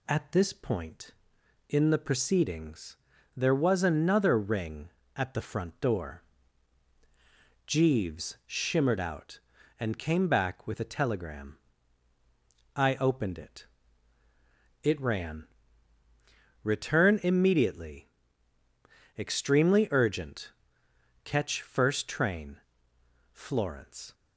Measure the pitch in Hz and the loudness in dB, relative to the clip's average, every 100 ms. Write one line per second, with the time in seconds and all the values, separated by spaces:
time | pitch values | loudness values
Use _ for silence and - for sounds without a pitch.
0 | - 151 - 180 196 - - 98 80 - | -2 -4 0 0 0 -4 -4 -4 -4 -14
1 | - _ _ _ _ _ _ 147 156 156 | -20 _ _ _ _ _ _ 2 2 2
2 | - 131 - 190 131 80 78 80 - - | 0 -4 0 0 0 -4 -10 -16 -20 -20
3 | _ _ _ - 131 135 170 190 185 151 | _ _ _ 0 2 4 2 2 2 2
4 | 170 208 190 117 98 104 82 76 76 _ | 2 2 4 2 0 -4 -4 -10 -14 _
5 | _ - 131 117 - 104 87 _ 131 104 | _ -8 -4 -6 -6 -8 -8 _ -2 0
6 | 71 76 _ _ _ _ _ _ _ _ | -4 -14 _ _ _ _ _ _ _ _
7 | _ _ _ _ _ _ - 147 165 127 | _ _ _ _ _ _ -4 2 4 4
8 | 87 80 - - _ - - 170 135 104 | 0 -6 -12 -14 _ -8 -2 0 2 0
9 | 87 76 - - _ _ - _ 110 110 | -4 -8 -16 -20 _ _ -20 _ -6 -6
10 | - 170 185 120 92 - - 104 113 - | -2 0 2 2 0 -6 -10 -6 -6 -2
11 | 135 98 82 71 69 - _ _ _ _ | -2 -2 -8 -12 -16 -20 _ _ _ _
12 | _ _ _ _ _ _ _ - 135 135 | _ _ _ _ _ _ _ 0 0 2
13 | 131 131 101 82 - - - _ _ _ | 0 0 -6 -6 -14 -20 -20 _ _ _
14 | _ _ _ _ _ _ _ _ 147 151 | _ _ _ _ _ _ _ _ -2 0
15 | 131 101 82 78 - _ _ _ _ _ | 0 -2 -4 -10 -16 _ _ _ _ _
16 | _ _ _ _ _ _ 107 107 - 156 | _ _ _ _ _ _ -2 -2 2 6
17 | 190 214 180 185 185 170 107 85 80 71 | 6 6 2 4 4 4 2 -2 -14 -14
18 | _ _ _ _ _ _ _ _ _ _ | _ _ _ _ _ _ _ _ _ _
19 | _ - 101 - - 143 165 202 220 139 | _ -10 -6 -6 4 4 6 4 4 2
20 | 117 95 76 - - _ _ _ _ _ | 2 0 -10 -14 -20 _ _ _ _ _
21 | _ _ - 147 - - - - 131 135 | _ _ -4 -4 -2 -8 -4 0 2 0
22 | - - 117 82 73 69 _ _ _ _ | -8 -4 -2 -4 -12 -16 _ _ _ _
23 | _ _ _ - - 131 95 71 - - | _ _ _ -20 -4 -2 -2 -6 -16 -18
24 | - _ _ | -20 _ _